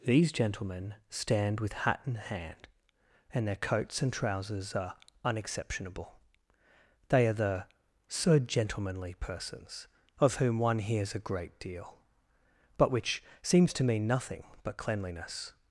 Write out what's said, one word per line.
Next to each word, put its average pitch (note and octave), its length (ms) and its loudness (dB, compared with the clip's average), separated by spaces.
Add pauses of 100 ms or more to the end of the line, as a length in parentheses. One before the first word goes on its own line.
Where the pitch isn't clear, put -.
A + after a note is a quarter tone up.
These D3+ 280 6
gentlemen G2+ 640 -2 (160)
stand G#2 480 0
with A2 140 -2
hat - 340 0
in B2+ 80 -4
hand, F#2+ 520 -10 (640)
and A2+ 160 0
their G2+ 100 -2
coats - 440 -2
and C3 100 2
trousers G2 640 -4
are F#2 220 -4 (280)
unexceptionable. G2+ 920 -6 (920)
They B2 180 6
are A2 60 2
the G2+ 320 0 (420)
"so D#3+ 320 4
gentlemanly" F#2+ 760 -2
persons - 720 -10 (300)
of C#3 200 4
whom A#2+ 200 2
one A#2 220 2
hears G#2 340 -2
a G#2 60 -4
great F#2 400 -6
deal, - 400 -12 (760)
but D3 120 6
which - 320 -2 (220)
seems F3+ 300 6
to - 100 0
mean A2 240 2
nothing A#2+ 380 -2 (180)
but - 120 -6
cleanliness. F#2 760 -6 (160)